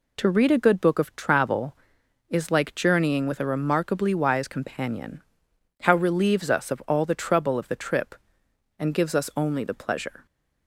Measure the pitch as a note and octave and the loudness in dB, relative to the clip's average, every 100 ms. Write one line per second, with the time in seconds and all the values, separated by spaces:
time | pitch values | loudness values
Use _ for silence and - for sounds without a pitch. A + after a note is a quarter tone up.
0 | _ - G3+ F#3 C4+ D4 A3+ G3 E3+ D#3 | _ -2 0 2 4 4 4 4 2 2
1 | D3+ - - C#3+ B2+ G#2 C3+ - _ _ | -4 -6 2 2 2 -2 -4 -12 _ _
2 | _ _ _ E3+ D#3+ D#3+ D3+ - F3 F3 | _ _ _ -4 2 0 0 0 2 2
3 | D#3+ C#3+ C#3 C#3+ C#3 C3+ C#3+ D3 E3+ F#3+ | 2 0 -2 -4 -4 -2 0 0 0 -2
4 | G3 F#3 C#3 C3 C3+ C3 - - B2+ G#2+ | 0 0 0 0 -2 -8 -8 -6 -6 -6
5 | A1+ D3+ _ _ _ _ _ _ - F3 | -10 -14 _ _ _ _ _ _ 2 4
6 | F3 F3 G3+ G3+ C#3+ A2+ - C3 - D3+ | 2 2 2 0 0 -2 -2 -8 -2 -2
7 | D#3+ E3 - E3+ D3 B2+ - B2 - C#3 | 0 -4 0 0 2 -4 -4 -8 -2 -4
8 | - - _ _ _ _ _ _ D3+ D3+ | -4 -16 _ _ _ _ _ _ -2 0
9 | E3 D3+ C#3+ - D3+ C#3+ G2+ - - E2 | 0 0 -2 -4 -2 -2 -4 -6 -6 -6
10 | - - _ _ _ _ | -6 -14 _ _ _ _